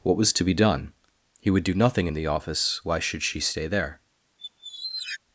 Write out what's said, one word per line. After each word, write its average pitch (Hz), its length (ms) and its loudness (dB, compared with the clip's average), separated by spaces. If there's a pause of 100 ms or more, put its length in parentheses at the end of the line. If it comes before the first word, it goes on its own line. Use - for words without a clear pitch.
What 90 140 4
was 107 160 4
to - 100 2
be 92 100 4
done? 82 380 2 (480)
He - 100 0
would 95 140 4
do 92 100 0
nothing 104 340 4
in 80 80 -2
the 78 120 -2
office: - 580 -2
why 82 140 0
should - 240 -4
she - 180 -4
stay - 260 -4
there? 80 340 -2 (1300)